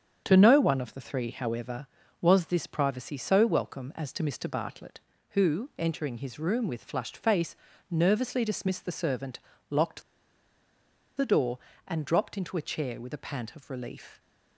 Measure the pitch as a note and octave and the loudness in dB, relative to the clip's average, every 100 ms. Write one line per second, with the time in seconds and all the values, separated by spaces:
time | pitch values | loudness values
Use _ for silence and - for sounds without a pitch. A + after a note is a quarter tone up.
0 | _ _ - F#3 G#3+ C#4+ G3 C3 B2 - | _ _ 6 8 10 8 6 0 -4 -10
1 | - C3+ A#2 - A#2+ A#2 A#2 B2 C#3 _ | -6 -4 -4 -4 -4 -4 -6 -8 -10 _
2 | _ _ E3+ F#3+ E3 F3+ - - C#3 B2+ | _ _ 4 4 4 -4 -2 -2 -2 -2
3 | - C#3 - G3 A3+ D#3 G#2+ C#3 B2+ - | -8 -10 2 4 4 2 -2 -8 -10 -8
4 | D3+ - D#3 - D#3+ B2 G#2 - - - | -8 -4 -4 -4 -6 -4 -6 -10 -18 -20
5 | _ _ _ G3 F#3 D#3+ C4 - E3 D#3+ | _ _ _ 0 2 0 -6 -4 -4 -2
6 | D3 A#2 C3 D3 D#3+ A#3 G#3 A#2+ - C3+ | -6 -6 -8 -4 -2 -2 -2 -6 -4 -6
7 | - - A3+ F#3+ E3+ - - - _ E3 | -6 -4 0 0 -2 -8 -20 -20 _ 0
8 | F3 G#3+ B3+ B3+ A3 - F#3+ F#3 - - | 2 2 0 -2 -2 -2 -4 -4 -8 -4
9 | D#3 B2+ C3+ - _ _ _ C#3+ E3 - | -4 -4 -6 -12 _ _ _ 0 0 -4
10 | _ _ _ _ _ _ _ _ _ _ | _ _ _ _ _ _ _ _ _ _
11 | _ - C4 F3+ B2 B2 - - - E3 | _ -4 2 2 2 -4 -12 -20 -6 -6
12 | D3 E3+ - - F3 F3 - - C3+ A#2 | 2 0 0 -8 -6 -6 -6 -6 -4 -6
13 | B2 C#3+ - C3+ A2+ - - B2+ B2 B2 | -8 -10 -6 -6 -6 -12 -10 -8 -8 -10
14 | - - _ _ _ | -18 -20 _ _ _